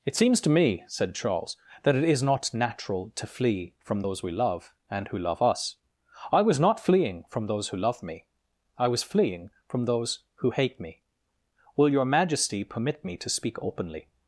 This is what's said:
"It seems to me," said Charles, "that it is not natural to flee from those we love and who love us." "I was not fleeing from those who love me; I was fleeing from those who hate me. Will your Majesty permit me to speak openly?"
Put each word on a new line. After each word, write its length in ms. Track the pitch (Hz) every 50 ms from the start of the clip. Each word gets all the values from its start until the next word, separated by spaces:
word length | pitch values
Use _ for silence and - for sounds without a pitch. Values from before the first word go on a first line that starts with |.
| _
"It 100 | - -
seems 260 | - 226 247 254 -
to 80 | - -
me," 340 | 151 170 175 123 95 82 -
said 260 | - - - 107 92 92
Charles, 420 | - - 113 92 82 - - - _ _ - - - -
"that 120 | 143 139
it 80 | 131 151
is 200 | 165 151 123 131
not 300 | 139 139 135 - - -
natural 580 | 113 120 117 110 - - - 101 92 92 110 _
to 120 | - -
flee 460 | - - - 123 120 107 92 90 87 _ _
from 220 | _ - 110 101
those 240 | 98 98 95 -
we 80 | - 90
love 420 | 82 101 123 113 90 85 - - _ _ _ _
and 200 | 98 98 98 -
who 100 | - 98
love 240 | 87 85 85 -
us." 340 | 123 120 101 - - - - _ _ _ _ _ _ _ - - - -
"I 100 | - 175
was 180 | 208 220 160 131
not 200 | 156 196 220 -
fleeing 440 | - - 185 190 165 110 92 85 - _
from 180 | - 123 110
those 220 | 101 107 104 101 -
who 80 | -
love 260 | 92 98 117 123 -
me; 220 | - 85 80 - _ _ _ _ _ _ _ _ _ _ _
I 100 | - 123
was 160 | 123 120 117
fleeing 480 | - - - 208 202 120 92 85 87 104 _ _ _
from 180 | _ - 127 120
those 360 | 117 120 117 117 113 - - _ _ _
who 140 | _ - 123
hate 280 | - - 135 123 - -
me. 240 | 90 80 - _ _ _ _ _ _ _ _ _ _ _ _ _ _ _ _
Will 120 | - 147 147
your 160 | 139 139 131
Majesty 600 | 131 139 156 185 170 151 - - - 107 98 101
permit 380 | - - 113 117 143 151 -
me 140 | - - 87
to 120 | - - -
speak 320 | - - - 117 - -
openly?" 480 | - 101 - - 101 82 78 78 - _ _ _ _